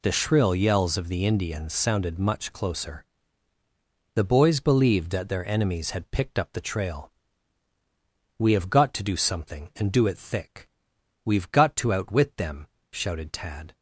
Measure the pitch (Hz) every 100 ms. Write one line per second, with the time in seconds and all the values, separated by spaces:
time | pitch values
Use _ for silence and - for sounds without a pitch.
0 | 101 - - 156 107 92 104 101 90 82
1 | 85 90 101 107 85 78 80 - - 104
2 | 87 82 98 - - - 98 82 - 73
3 | _ _ _ _ _ _ _ _ _ _
4 | _ - 95 123 156 147 - 135 131 98
5 | 85 92 95 92 90 107 101 85 78 113
6 | - - 131 - 87 - - 107 92 80
7 | - _ _ _ _ _ _ _ _ _
8 | _ _ _ _ 110 104 92 135 143 -
9 | 101 90 - 90 - 76 78 - 101 123
10 | 107 85 - 104 - - - _ _ _
11 | _ _ - 104 90 143 156 - 120 95
12 | 95 110 143 - 82 71 73 _ _ -
13 | 98 82 78 - 87 76 78 _